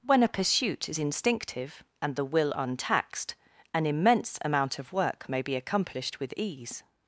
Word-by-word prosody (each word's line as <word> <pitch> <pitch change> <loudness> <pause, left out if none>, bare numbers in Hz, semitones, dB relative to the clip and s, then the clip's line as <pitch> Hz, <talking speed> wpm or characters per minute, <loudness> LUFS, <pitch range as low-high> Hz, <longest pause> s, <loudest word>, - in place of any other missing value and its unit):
When 270 -1 +7
a - - +7
pursuit 195 - +2
is - - -2
instinctive 150 - -1 0.2
and 145 -2 -2
the 140 - -1
will 150 +1 +2
untaxed, 125 -2 -1 0.4
an 165 -1 +1
immense 180 +11 +3
amount 140 -3 +1
of 135 - -11
work 185 -7 -1
may 130 -1 0
be 135 0 -2
accomplished 130 -3 -3
with 135 - -5
ease. 150 - -6
150 Hz, 160 wpm, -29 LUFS, 135-195 Hz, 0.4 s, When